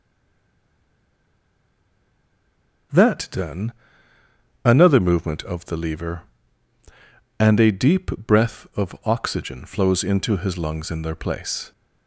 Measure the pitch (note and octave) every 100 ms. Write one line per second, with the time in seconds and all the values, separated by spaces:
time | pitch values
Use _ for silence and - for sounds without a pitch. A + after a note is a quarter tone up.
0 | _ _ _ _ _ _ _ _ _ _
1 | _ _ _ _ _ _ _ _ _ _
2 | _ _ _ _ _ _ _ _ _ C#3
3 | G#3+ - - - E2 D#2 A2+ - _ _
4 | _ _ _ _ _ _ A#2+ B2+ F3 C3+
5 | F2+ F2 E2 D#2 - F2+ - E2 E2 D#2
6 | E2+ E2+ _ _ _ _ _ _ - _
7 | _ _ _ _ G#2+ G#2+ A2+ G2 B2+ F#3
8 | - - - G#2+ A#2 - - - F#2+ -
9 | - A2 - F#2 - C2 - - F#2+ F#2
10 | F#2+ G2 - F#2+ F#2+ F2+ D#2+ D#2+ D2+ D#2+
11 | D#2+ D#2+ F#2 C#2+ - - - _ _ _